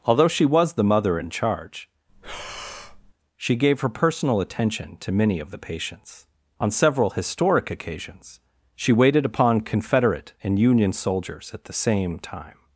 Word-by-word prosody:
Although 150 +8 +5
she 165 - +2
was 165 +3 +3
the 110 - 0
Mother 100 -4 +2
in 85 - -9
charge, - - -5 1.5
she 125 - -1
gave 140 +3 +2
her 135 - 0
personal 155 - 0
attention 110 +4 -4
to - - -9
many 100 -2 +1
of 75 - -11
the - - -14
patients. - - -10 0.3
On 105 - +1
several 135 +4 +2
historic - - 0
occasions 60 - -11 0.3
she 125 - +1
waited 135 +5 +5
upon 120 -4 +2
Confederate 110 -1 0
and 100 0 -1
Union 115 -4 +4
soldiers 95 -2 -5
at - - -16
the - - -16
same 95 -7 -1
time. - - -14
115 Hz, 150 wpm, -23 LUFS, 100-140 Hz, 1.5 s, Although